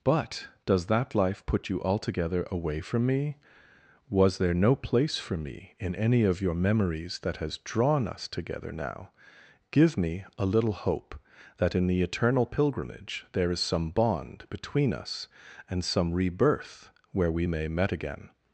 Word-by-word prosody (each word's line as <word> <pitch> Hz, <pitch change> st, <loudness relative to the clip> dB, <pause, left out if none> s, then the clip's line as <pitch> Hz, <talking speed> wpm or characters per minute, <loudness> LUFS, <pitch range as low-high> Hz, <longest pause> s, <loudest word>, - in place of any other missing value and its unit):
But -, -, +1 dB, 0.2 s
does 90 Hz, -3 st, +2 dB
that 115 Hz, +4 st, +1 dB
life 95 Hz, -2 st, +1 dB
put -, -, -2 dB
you -, -, -2 dB
altogether 90 Hz, -2 st, -1 dB
away 85 Hz, -4 st, -3 dB
from 120 Hz, +6 st, 0 dB
me? 140 Hz, +3 st, 0 dB, 0.7 s
Was 95 Hz, -1 st, +4 dB
there 90 Hz, -2 st, +2 dB
no 105 Hz, +10 st, +5 dB
place 135 Hz, +3 st, +1 dB
for 95 Hz, -, -4 dB
me 85 Hz, +5 st, -10 dB
in 90 Hz, -5 st, -4 dB
any 115 Hz, +4 st, +4 dB
of 95 Hz, -2 st, +2 dB
your 90 Hz, -4 st, 0 dB
memories 90 Hz, -3 st, 0 dB
that -, -, -4 dB
has -, -, -5 dB
drawn 125 Hz, +1 st, +2 dB
us -, -, -7 dB
together -, -, -7 dB
now? -, -, -8 dB, 0.6 s
Give 155 Hz, +3 st, +6 dB
me 90 Hz, 0 st, -2 dB
a 100 Hz, -, 0 dB
little 110 Hz, +3 st, +3 dB
hope -, -, -4 dB, 0.4 s
that -, -, +1 dB
in 90 Hz, 0 st, +3 dB
the 90 Hz, 0 st, +2 dB
eternal 120 Hz, +7 st, +2 dB
pilgrimage 140 Hz, -, -2 dB
there 90 Hz, -1 st, +1 dB
is 90 Hz, -1 st, -1 dB
some 80 Hz, -3 st, 0 dB
bond 95 Hz, -, 0 dB
between 145 Hz, -6 st, 0 dB
us -, -, -7 dB, 0.4 s
and 90 Hz, -1 st, -3 dB
some 85 Hz, 0 st, +1 dB
rebirth 90 Hz, 0 st, +1 dB, 0.2 s
where 85 Hz, -3 st, +2 dB
we 85 Hz, +1 st, 0 dB
may 80 Hz, -2 st, -2 dB
met 90 Hz, +5 st, 0 dB
again." -, -, -6 dB
95 Hz, 165 wpm, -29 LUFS, 85-115 Hz, 0.7 s, Give